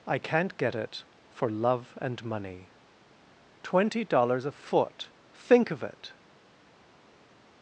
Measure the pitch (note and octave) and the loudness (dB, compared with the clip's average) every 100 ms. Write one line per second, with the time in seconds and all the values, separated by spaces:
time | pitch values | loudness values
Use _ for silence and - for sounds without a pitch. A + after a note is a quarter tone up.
0 | - C#3 - D#3+ F#3 - B2+ A#2 A2 - | -4 -4 0 -2 -2 -2 -4 -2 -8 -12
1 | - - - - B2 G#2+ A#2+ B2 B2 - | -18 -20 -20 -4 -4 0 0 0 -4 -8
2 | C3+ A#2 A2+ A2 F#2+ F#2 F#2 - - _ | -6 -6 -6 -8 -8 -14 -18 -20 -20 _
3 | - - - - - - - F#3 G#3+ A3+ | -20 -20 -20 -20 -20 -16 0 2 2 -2
4 | G#3+ C#3+ A#2+ B2+ C#3 - - E3+ - - | 2 2 4 0 -4 -10 0 2 2 -4
5 | - - - - - B3 A3+ D3 - - | -16 -18 -20 -20 4 6 6 -4 -8 -10
6 | - - - - - - - - - - | -20 -20 -20 -20 -20 -20 -20 -20 -20 -20
7 | - - - - - - | -20 -20 -20 -20 -20 -20